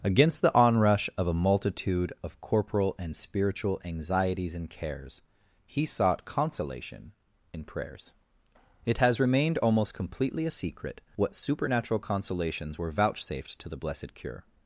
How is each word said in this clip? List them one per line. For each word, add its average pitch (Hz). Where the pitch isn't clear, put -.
Against 123
the 180
onrush 113
of 90
a 85
multitude 90
of -
corporal 104
and 82
spiritual 98
anxieties 87
and 85
cares 69
he -
sought 95
consolation 65
in 80
prayers. -
It 117
has 123
remained 135
almost 110
completely 139
a 160
secret -
what 101
supernatural 120
consolations 85
were 82
vouchsafed 78
to -
the 76
blessed -
cure. 57